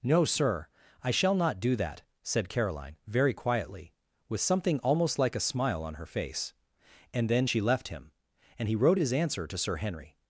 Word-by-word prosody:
"No, 160 +7 +5
sir! 115 - +1 0.4
I 125 - 0
shall 190 +9 +4
not 165 - +1
do 125 +5 +2
that," 95 -10 -4 0.2
said 90 - -1
Caroline, 80 - -3
very 125 +4 +2
quietly, 120 -9 -3 0.4
with - - -3
something 180 -5 +2
almost 145 +6 +2
like 130 -3 +2
a - - -1
smile 125 - 0
on 80 0 -7
her 80 +1 -12
face. - - -4 0.6
And 120 -2 0
then 125 +2 +4
she 120 -3 +2
left 125 +4 +1
him, - - -13 0.4
and 115 -2 -3
he 110 - +1
wrote 170 - +5
his 140 -8 +1
answer 135 - 0
to - - -9
Sir - - -1
Henry. 80 -9 -7
120 Hz, 190 wpm, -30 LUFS, 100-140 Hz, 0.6 s, No